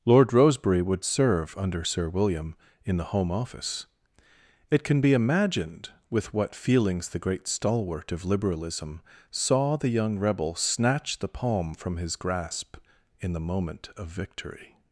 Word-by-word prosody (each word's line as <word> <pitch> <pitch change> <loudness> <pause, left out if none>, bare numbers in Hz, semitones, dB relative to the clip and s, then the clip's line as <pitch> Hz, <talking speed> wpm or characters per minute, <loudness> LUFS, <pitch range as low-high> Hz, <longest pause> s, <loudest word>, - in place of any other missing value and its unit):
Lord 120 0 +8
Rosebery 125 -9 +6
would 95 +1 -1
serve 105 - +2
under 90 -3 -3
Sir 85 -2 -1
William 85 -4 -1 0.3
in 90 - -1
the 85 - -5
Home 95 -3 +1
Office. 120 +8 -4 0.9
It 150 - +4
can 145 -3 +3
be 140 -1 +6
imagined 135 - +1 0.2
with - - -2
what 105 -1 -1
feelings 100 -9 +1
the 85 - -6
great 95 +2 -3
stalwart 105 -9 -2
of 85 +1 -6
Liberalism 85 -5 -3 0.3
saw 140 +3 +2
the 135 -3 -1
young 110 -3 0
rebel 95 -6 -1
snatch 130 +10 +1
the - - -4
palm 100 -10 -3
from 90 -2 -6
his 85 -1 -4
grasp 90 -2 -5 0.4
in 90 -3 -4
the 80 0 -5
moment 90 -3 -5
of - - -11
victory. 95 +3 -11
95 Hz, 155 wpm, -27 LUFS, 85-120 Hz, 0.9 s, Lord